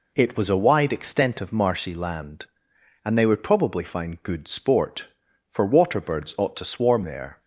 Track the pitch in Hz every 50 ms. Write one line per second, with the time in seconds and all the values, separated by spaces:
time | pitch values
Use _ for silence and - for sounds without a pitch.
0 | _ _ _ - 123 123 - - 101 98 101 95 101 131 147 151 147 143 120 -
1 | - - - - 139 127 117 - 101 - 110 110 101 92 90 - - 92 85 85
2 | 87 87 85 80 76 73 76 - - _ _ _ _ _ _ _ _ _ _ _
3 | _ 107 113 113 113 110 107 - - - 107 104 123 - - 90 82 - - 90
4 | 85 85 85 - _ - 87 78 73 - - - _ - 131 101 76 - - -
5 | - - _ _ _ _ _ _ _ _ - - 104 98 123 165 175 175 - 101
6 | 82 - 82 76 73 - - - 101 - - - - - - - 120 120 123 110
7 | 95 80 69 67 65 69 69 _ _